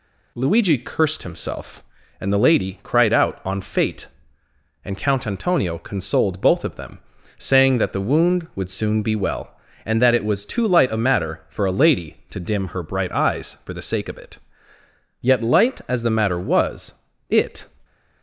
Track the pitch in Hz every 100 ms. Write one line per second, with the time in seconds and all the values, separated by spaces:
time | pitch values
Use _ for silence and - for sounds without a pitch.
0 | _ _ _ 120 131 220 196 131 - -
1 | 156 - 90 80 - - - - - _
2 | _ _ 95 101 127 165 95 - - 120
3 | 117 120 95 - 95 98 - - 127 -
4 | - _ _ _ _ _ _ _ - 98
5 | - 135 107 98 - 180 92 82 - 98
6 | - 135 104 92 127 175 98 - 67 -
7 | - _ - - - 135 135 127 104 98
8 | 98 151 175 180 165 - 92 - 107 107
9 | 107 107 90 64 - _ _ - - 113
10 | 120 117 104 101 - - 226 175 135 110
11 | 120 117 80 80 - - 98 95 165 107
12 | 80 - _ 95 87 104 95 92 80 95
13 | 95 127 147 80 - - - 87 - 110
14 | 101 - - - _ _ _ _ _ _
15 | _ _ 120 127 113 156 240 - - 123
16 | 113 110 104 87 98 175 90 - - -
17 | _ _ _ 226 - - - _ _ _
18 | _ _